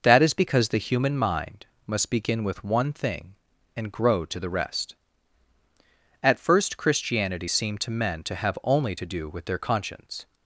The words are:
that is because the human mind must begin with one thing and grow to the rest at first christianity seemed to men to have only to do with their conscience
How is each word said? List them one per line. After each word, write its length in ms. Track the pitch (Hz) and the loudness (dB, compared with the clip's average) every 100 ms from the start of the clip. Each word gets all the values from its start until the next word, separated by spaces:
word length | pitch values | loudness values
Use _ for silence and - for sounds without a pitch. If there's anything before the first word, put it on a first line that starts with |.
that 200 | 120 123 | 8 8
is 100 | 156 | 6
because 360 | - 185 135 113 | 2 2 2 2
the 100 | 110 | 0
human 360 | - 123 135 | 0 0 0
mind 520 | 143 107 80 73 101 - _ | 0 0 -2 -6 -14 -20 _
must 240 | - 107 - | -6 -4 0
begin 340 | 113 - 113 | 0 0 -2
with 200 | 101 - | -2 -4
one 280 | 98 113 139 | -2 0 0
thing 440 | 147 131 80 85 - _ _ _ | -2 -4 -4 -10 -20 _ _ _
and 160 | - 110 | -8 -8
grow 340 | - 120 98 | 2 2 2
to 140 | 78 90 | -2 -6
the 100 | 90 | -4
rest 460 | 87 - - - - _ _ _ _ _ _ _ _ _ _ _ _ | -4 -4 -6 -10 -14 _ _ _ _ _ _ _ _ _ _ _ _
at 160 | 135 151 | 2 2
first 360 | - 185 - | 4 2 2
christianity 760 | - 160 143 - 113 98 90 87 | -2 0 0 0 -2 -2 -4 -2
seemed 340 | - 110 104 | -2 -2 -4
to 100 | - | -4
men 320 | 113 107 82 | -2 -2 -4
to 120 | - 92 | -6 -2
have 220 | 104 90 | -2 -2
only 320 | - 143 123 | 0 2 2
to 140 | 87 87 | -4 -6
do 200 | 87 78 | -6 -6
with 180 | 87 | -8
their 140 | 87 90 | -4 -4
conscience 680 | - 110 - - _ - - _ | 0 -2 -2 -14 _ -16 -16 _